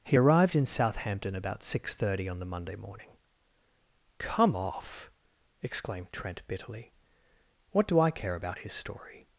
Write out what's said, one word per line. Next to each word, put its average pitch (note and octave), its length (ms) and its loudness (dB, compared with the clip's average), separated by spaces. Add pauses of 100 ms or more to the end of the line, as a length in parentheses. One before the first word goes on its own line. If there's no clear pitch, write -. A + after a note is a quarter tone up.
He C#3+ 140 4
arrived D#3+ 400 8
in C#3 100 4
Southampton G2+ 680 0
about F#2+ 280 -6
six - 300 0
thirty F#2+ 360 -2
on F2+ 100 -6
the F2+ 60 -6
Monday F2+ 300 -8
morning." G2+ 340 -14 (1080)
"Come G#3 380 2
off!" - 560 -8 (500)
exclaimed - 520 -6
Trent - 340 -10
bitterly. G#2+ 460 -10 (760)
"What G#3 160 2
do E3 120 6
I D#3+ 100 6
care F#2 260 -4
about F2 240 -6
his - 120 -8
story? - 560 -8 (100)